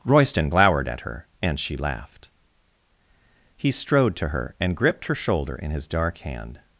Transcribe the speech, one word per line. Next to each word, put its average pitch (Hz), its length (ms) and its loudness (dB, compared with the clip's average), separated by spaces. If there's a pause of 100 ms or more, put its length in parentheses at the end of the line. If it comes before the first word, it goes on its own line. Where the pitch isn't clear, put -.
Royston 127 460 4
glowered 80 420 4
at 58 140 -8
her 58 260 -12 (160)
and 78 160 0
she - 180 -6
laughed. - 540 -8 (1300)
He 143 160 0
strode 131 440 2
to 80 120 -4
her 67 320 -4
and 90 160 0
gripped 151 300 0
her 156 80 -4
shoulder 82 420 -2
in - 140 -8
his 78 180 -4
dark 82 300 -2
hand. 60 420 -12 (200)